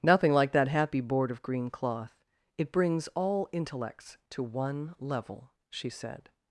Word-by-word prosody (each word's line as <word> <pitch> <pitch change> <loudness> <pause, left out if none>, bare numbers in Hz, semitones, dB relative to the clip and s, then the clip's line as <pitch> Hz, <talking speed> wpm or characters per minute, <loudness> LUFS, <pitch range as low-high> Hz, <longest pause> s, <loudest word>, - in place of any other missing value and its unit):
"Nothing 175 -3 +8
like 140 -1 +6
that 140 -3 +6
happy 150 -1 +2
board 130 +1 +1
of 125 0 -8
green 125 -1 -3
cloth; 115 -2 -5 0.3
it 155 -2 -2
brings 170 -4 +2
all 195 +3 0
intellects 140 -9 -6
to - - -5
one 135 +6 -4
level," 130 -3 -6 0.2
she - - -6
said. - - -11
140 Hz, 155 wpm, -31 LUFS, 125-160 Hz, 0.3 s, Nothing